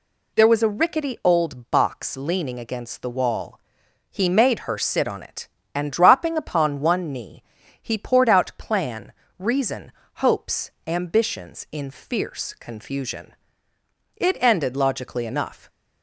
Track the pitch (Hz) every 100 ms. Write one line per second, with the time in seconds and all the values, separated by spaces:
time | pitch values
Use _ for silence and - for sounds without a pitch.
0 | _ _ _ - 226 220 220 208 320 -
1 | 196 - 180 170 165 127 117 143 120 -
2 | - 135 143 185 139 123 117 123 120 -
3 | 123 123 123 107 92 - _ _ _ _
4 | _ - 180 190 254 240 - 107 - 175
5 | 123 98 - - - _ _ 143 147 139
6 | 180 262 330 330 311 165 151 143 151 180
7 | 170 131 98 - _ _ _ _ - 220
8 | - 254 240 190 - - - 208 139 110
9 | 110 _ _ _ 196 269 226 110 78 _
10 | _ - 254 170 - - - _ - 175
11 | 180 214 220 - 87 - - 151 139 -
12 | - 180 135 - - - - 110 - 135
13 | 131 82 - _ _ _ _ _ _ _
14 | _ _ 359 359 247 202 139 131 135 131
15 | 131 123 113 135 107 - - _ _ _